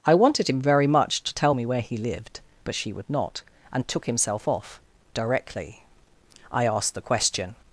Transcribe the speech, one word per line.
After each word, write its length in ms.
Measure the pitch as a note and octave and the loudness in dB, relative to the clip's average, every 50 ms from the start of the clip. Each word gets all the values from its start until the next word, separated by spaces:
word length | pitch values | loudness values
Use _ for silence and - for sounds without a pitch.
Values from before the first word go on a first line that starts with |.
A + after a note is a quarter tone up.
| _ | _
I 100 | D3+ D#3+ | 6 6
wanted 340 | F3 A#3 C#4 D4+ - F#3+ - | 8 6 4 4 2 0 0
him 120 | C3+ C3 | 0 0
very 260 | C3 C#3+ C#3+ C#3+ C#3+ | 4 4 4 6 6
much 360 | C#3+ D3+ D3 - - - - _ | 6 4 4 4 2 -2 -6 _
to 100 | - - | -6 -4
tell 200 | - D3 D3 C#3+ | 0 2 2 2
me 120 | B2 A#2 | 2 0
where 160 | A#2 B2+ B2 | -2 -2 -2
he 160 | A2 - B2 | -2 -4 -6
lived, 420 | A2 A2 A#2+ E2 - A2+ - - - - _ _ _ _ | -4 -4 -4 -6 -6 -10 -16 -18 -20 -20 _ _ _ _
but 120 | - - | -8 -6
she 180 | - - A2 G2+ | -6 -6 -8 -8
would 160 | G2 G2 - | -10 -6 -4
not; 320 | C#3+ C3+ G2 E2 - - - _ _ _ _ - - | -2 -2 -2 -4 -8 -14 -16 _ _ _ _ -6 -4
and 140 | C3 B2 | -4 -4
took 180 | - - E3+ - | -2 -4 -4 -2
himself 420 | - A#2 B2 - - G#2 G#2+ - | -2 -2 -2 0 -2 -2 -2 -2
off 320 | D3+ B2 F#2 - - - - _ _ _ _ _ _ _ | -2 -2 -2 -4 -12 -20 -20 _ _ _ _ _ _ _
directly 680 | - A2+ A#2+ B2+ - - - - G#2 E2 D2 A2 - _ _ _ _ _ _ _ _ _ _ - - - - | -4 -2 0 0 -2 -2 -6 -10 -10 -10 -10 -14 -20 _ _ _ _ _ _ _ _ _ _ -20 -20 -16 -6
I 140 | - B2 A#2+ | -2 0 0
asked 300 | A2+ G#2+ G#2 - - - | 2 0 0 -2 -4 -6
the 60 | - | -8
question." 540 | - - B2 G#2+ - - - - F#2 F2+ A#2 - - _ | -4 -2 -2 -2 0 -2 -2 -4 -8 -8 -10 -18 -20 _